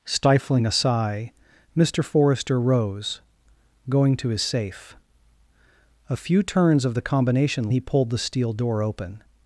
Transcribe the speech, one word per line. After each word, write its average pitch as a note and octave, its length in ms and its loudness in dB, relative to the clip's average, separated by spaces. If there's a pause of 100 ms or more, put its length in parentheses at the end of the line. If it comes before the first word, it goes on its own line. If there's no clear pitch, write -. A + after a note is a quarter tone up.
Stifling C3+ 600 2
a A2 60 0
sigh, A2+ 600 -2 (440)
Mister E3 260 2
Forrester C#3+ 580 2
rose, A2+ 640 -2 (680)
going C3+ 300 2
to B2+ 120 -4
his A2 120 -2
safe. - 560 -6 (1120)
A B2+ 80 -2
few F#3 240 2
turns E3 440 2
of A#2+ 100 -2
the B2 80 -2
combination B2+ 680 0
he B2+ 80 2
pulled C3 300 0
the A#2+ 80 -4
steel A#2+ 340 -4
door A2 300 -2
open. G#2 400 -6 (240)